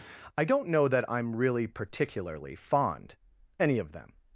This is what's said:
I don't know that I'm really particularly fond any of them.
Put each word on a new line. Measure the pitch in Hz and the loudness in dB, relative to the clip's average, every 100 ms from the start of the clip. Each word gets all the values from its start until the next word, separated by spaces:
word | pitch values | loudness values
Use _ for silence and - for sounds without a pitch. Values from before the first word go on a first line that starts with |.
| - - - - | -18 -18 -8 -2
I | |
don't | 160 277 196 | 2 2 2
know | 160 143 | 4 4
that | 127 113 | 4 2
I'm | 120 117 | -2 -2
really | 113 127 120 113 | 0 0 2 -2
particularly | - 104 - 107 107 87 78 69 | -6 -8 -4 -4 -2 -6 -8 -12
fond | 69 - 143 120 67 50 - _ _ - - | -14 0 2 2 -4 -14 -20 _ _ -20 0
any | 160 120 | 2 2
of | 80 | -2
them. | 80 52 _ _ | -12 -18 _ _